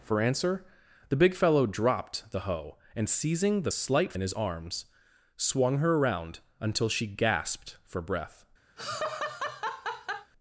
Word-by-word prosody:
For 110 -1 0
answer, 180 - +1 0.4
the 140 - +2
big 180 +6 +7
fellow 160 -8 +6
dropped 110 +1 -1
the 95 - -3
hoe 90 -4 -5 0.2
and, 110 -2 -1
seizing 195 +6 +2
the - - -1
slight 145 +7 +2
in 90 - -5
his 95 0 -1
arms, 85 -6 -4 0.5
swung 130 +1 +3
her 165 +2 +4
around 85 - 0 0.2
until 110 +1 +1
she 115 +1 +1
gasped 110 +2 0
for - - -6
breath. - - -6
120 Hz, 135 wpm, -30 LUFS, 100-155 Hz, 0.5 s, big